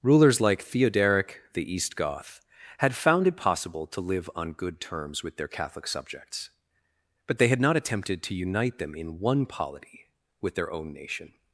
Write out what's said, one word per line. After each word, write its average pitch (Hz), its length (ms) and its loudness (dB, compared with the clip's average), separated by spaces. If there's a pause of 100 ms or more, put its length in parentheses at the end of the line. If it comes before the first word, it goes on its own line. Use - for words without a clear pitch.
Rulers 139 380 8
like 101 220 4
Theoderic 101 760 2 (120)
the 78 180 -4
East 90 240 -4
Goth 73 460 -6 (380)
had 135 160 2
found 180 320 4
it 180 100 2
possible 82 480 -2
to - 160 -8
live 90 340 -2
on 82 180 -6
good 85 280 -8
terms 73 400 -8
with 82 160 -10
their 76 100 -6
Catholic - 380 -8
subjects, - 640 -10 (760)
but 110 100 -4
they 120 120 6
had 127 120 2
not 156 160 4
attempted 101 460 -2
to - 100 -6
unite 98 460 -2
them 76 160 -6
in 82 240 -8
one 127 260 2
polity - 640 -10 (340)
with 98 160 -4
their 85 160 -4
own 78 220 -8
nation. 73 400 -12 (200)